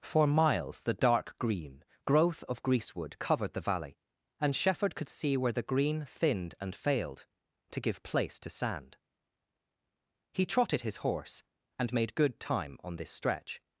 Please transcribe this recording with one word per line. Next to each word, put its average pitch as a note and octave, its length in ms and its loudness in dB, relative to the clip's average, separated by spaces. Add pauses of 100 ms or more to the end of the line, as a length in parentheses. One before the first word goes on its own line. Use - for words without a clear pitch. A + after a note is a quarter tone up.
For D#3 260 2
miles C#3+ 540 2
the A2+ 120 0
dark A#2+ 460 2
green D#2+ 440 -2 (220)
growth D#3 440 4
of B2 140 -4
greasewood G#2+ 560 0
covered A#2 340 0
the F#2+ 80 -4
valley, E2+ 360 -2 (420)
and C#3+ 160 0
Shefford - 400 0
could - 140 -6
see C#3 280 0
where B2+ 160 2
the A#2+ 80 0
green D3 440 0
thinned G2 540 0
and F#2+ 160 -4
failed, F#2 500 -2 (440)
to - 100 -6
give A2+ 240 -2
place A2 360 -4
to - 100 -8
sand. E2+ 480 -6 (1400)
He F#3 120 0
trotted F3+ 360 0
his A2 160 -6
horse F2 460 -4 (340)
and A#2+ 160 -2
made A#2 220 0
good C#3+ 240 2
time D#2 440 -4
on F2 120 -6
this D#2+ 160 -8
stretch. - 500 -4 (200)